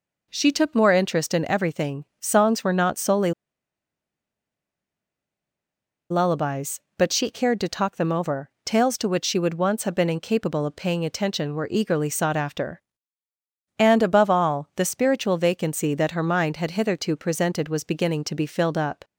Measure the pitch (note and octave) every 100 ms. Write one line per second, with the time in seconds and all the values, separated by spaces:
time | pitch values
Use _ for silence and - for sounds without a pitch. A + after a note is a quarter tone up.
0 | _ _ _ - C#4+ C#4+ D#4 A3+ G#3+ F#3
1 | F#3+ E3+ D#3 F3 D#3+ G3 F3 - D3 C#3
2 | - _ - G#3 G#3+ A3+ F#3+ F#3 F3+ -
3 | - G3+ F#3 E3 _ _ _ _ _ _
4 | _ _ _ _ _ _ _ _ _ _
5 | _ _ _ _ _ _ _ _ _ _
6 | _ F3 F3+ D#3 D3 C#3 C#3+ - _ -
7 | F3+ - B3+ - B3 A#3 F3+ - G3 -
8 | E3 E3 E3+ C#3 B2 _ - A3 B3+ B3
9 | G#3 F3+ - F#3+ E3+ E3 F#3 G#3+ G3+ F3
10 | E3+ D#3+ - A3 F3 D#3 D3 - F#3 E3+
11 | D#3+ - G3 - D3 D3+ D#3 G#3 G#3+ D#3+
12 | D3+ - D#3+ D#3 C#3+ - C3 - _ _
13 | _ _ _ _ _ _ _ - A3 A3+
14 | G#3 G#3 G#3 F3+ E3+ C#3+ D3 - F3+ -
15 | C4 C4+ G#3 F3 F3 F#3 D#3+ D3+ D3+ D3
16 | D#3 E3+ E3 F3+ D#3 D#3 E3 F3+ A3 F3
17 | - D3+ E3+ D#3+ F3 F3 D3+ D#3 - D#3+
18 | E3+ D#3 D3 D#3 D3+ - E3 D#3+ D3 -
19 | -